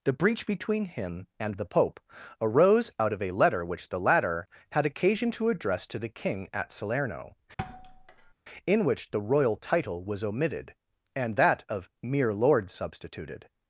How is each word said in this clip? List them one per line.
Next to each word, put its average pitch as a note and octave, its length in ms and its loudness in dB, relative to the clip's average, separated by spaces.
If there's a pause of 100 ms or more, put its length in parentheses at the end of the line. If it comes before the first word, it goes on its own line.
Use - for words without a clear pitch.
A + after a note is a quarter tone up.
The C#3 100 2
breach G#3+ 340 0
between G#3+ 380 -2
him F#2 420 -6 (120)
and G#2+ 180 -4
the G2+ 80 -4
pope A2 340 2 (420)
arose F3+ 560 4
out G#2+ 160 2
of F#2+ 80 -6
a F#2 160 -4
letter A2+ 260 2
which E2+ 260 -6
the F#2 100 -4
latter F#2+ 480 2 (240)
had D3+ 120 0
occasion G#3 480 0
to A3 180 -2
address G#2+ 380 -2
to - 120 -8
the A2 100 -6
king G2+ 440 -6
at G2+ 180 -4
Salerno, G#2+ 640 -4 (1300)
in G3+ 180 2
which - 280 0
the G#2+ 100 -2
royal A#2+ 320 2
title G2 480 -2
was G2+ 220 -4
omitted, G#2+ 500 -4 (400)
and A#2 220 -2
that D3 320 4
of G2+ 220 -4 (120)
mere B2 320 2
lord A2+ 360 4
substituted. E2 760 -10 (220)